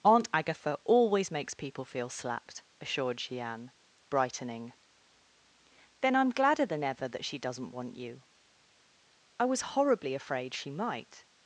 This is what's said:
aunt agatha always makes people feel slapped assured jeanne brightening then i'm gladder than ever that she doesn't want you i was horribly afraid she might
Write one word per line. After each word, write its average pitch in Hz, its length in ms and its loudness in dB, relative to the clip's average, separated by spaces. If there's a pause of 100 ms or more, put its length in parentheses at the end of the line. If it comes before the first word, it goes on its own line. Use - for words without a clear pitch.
aunt 220 300 8
agatha 156 500 -2
always 208 460 6
makes 147 240 -6
people 135 320 -8
feel 123 240 -6
slapped - 540 -6 (160)
assured 131 380 -2
jeanne 120 540 -8 (380)
brightening 123 640 0 (1300)
then 262 140 4
i'm 262 160 4
gladder 285 340 4
than 156 180 -2
ever 135 240 -2
that 123 180 -8
she - 120 -8
doesn't 123 340 -6
want 123 240 -10
you 123 280 -12 (1160)
i 240 60 2
was 254 160 0
horribly 240 540 2
afraid 131 380 -4
she - 180 -8
might 160 520 -8 (220)